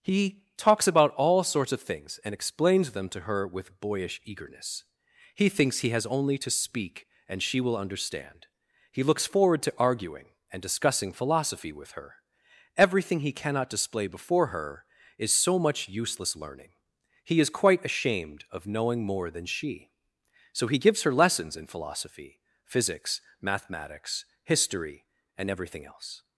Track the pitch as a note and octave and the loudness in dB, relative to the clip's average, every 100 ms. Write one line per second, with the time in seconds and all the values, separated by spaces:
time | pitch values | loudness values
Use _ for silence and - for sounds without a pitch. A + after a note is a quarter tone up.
0 | - F#3+ G3 G3 _ - - G#3+ - E3 | 0 0 0 -4 _ 2 6 6 6 6
1 | D3 - D3 F#3 F3 D3+ C3+ - - D#2+ | 6 4 4 4 2 0 0 -2 -4 -8
2 | D2 - G#2+ G2+ - - E3 F#3+ D3+ G#2 | -8 -10 -8 -6 -8 0 4 4 2 -4
3 | F#2+ G2+ A2 G2+ G2 F#2 - _ G#2 G2+ | -8 -8 -4 -2 -2 -6 -12 _ -4 -4
4 | F2+ - - G2 D#2 - - - _ _ | -4 -8 -12 -14 -16 -14 -12 -12 _ _
5 | _ _ - - G3+ - C3+ - A#2+ A#2 | _ _ -20 2 2 4 2 2 0 -2
6 | G#2 C3+ C#3 C#3 C3 - - A#2+ F#2 - | -2 0 0 -2 -2 -4 -4 -6 -8 -12
7 | _ _ - F#2+ - B2+ B2 A2+ G2 F#2+ | _ _ -10 -6 -2 -2 0 -2 -4 -6
8 | - D2+ C#2+ - _ _ _ _ _ - | -6 -8 -12 -20 _ _ _ _ _ 0
9 | C3+ D3 - G3 F#3+ D#3 C#3 - B2 B2 | 2 2 2 4 4 4 0 2 2 2
10 | F2+ C#2+ - _ _ F#2 F2+ - D3 - | -6 -12 -20 _ _ -10 -6 0 0 0
11 | G2 - B2+ D#3+ D3+ - D#2+ D2 C#2+ - | -4 -4 0 0 -2 -8 -10 -12 -14 -16
12 | C#2+ - _ _ _ - _ - F#3+ F#3+ | -16 -20 _ _ _ -20 _ 4 6 6
13 | F3 E3+ C#3+ C3+ D3+ C#3+ B2+ - - A2+ | 0 -2 -2 -4 -2 -2 -2 -4 -2 -2
14 | G2 F#2+ - F3 D3+ F2 D2+ C#2+ _ _ | -4 -6 0 2 2 -2 -6 -12 _ _
15 | - - A2 - - F3+ D#3+ C#3+ - G2 | -20 -8 0 2 2 2 2 0 -6 -6
16 | A2+ - F2+ D#2+ D2+ C2+ - _ _ _ | -6 -4 -6 -6 -12 -14 -20 _ _ _
17 | _ _ - E3 D3 - G3 F#3 - - | _ _ 0 2 2 4 4 6 0 -2
18 | C3+ G2+ D#2 D2 - F#2 G#2 A2 A#2 A#2+ | 0 0 -4 -14 -12 -10 -6 -2 0 -2
19 | G#2 G2 F2 E2 F2 - D3+ F#2 _ _ | -2 -4 -4 -8 -8 -6 -8 -10 _ _
20 | _ _ _ _ _ - A#2 B2+ G#3 G#3 | _ _ _ _ _ -4 0 4 4 4
21 | D#3 B2 A#2+ - D#2+ E2 D#2+ E2+ D2+ D2 | 0 6 6 4 -4 -10 -10 -10 -8 -8
22 | - - C#2 _ _ _ _ B2+ A2+ D#2 | -10 -14 -20 _ _ _ _ 0 0 -4
23 | - - _ _ G2+ G2 - E2 D2 D2+ | -6 -8 _ _ -4 -4 -4 -12 -10 -14
24 | - - - _ - D#3+ - F#2 D#2 C#2+ | -10 -12 -12 _ 0 0 2 -4 -6 -10
25 | _ _ _ - G2 F#2+ F2 D#2+ C#2+ - | _ _ _ -6 -4 -4 -6 -10 -16 -18
26 | - - _ | -18 -18 _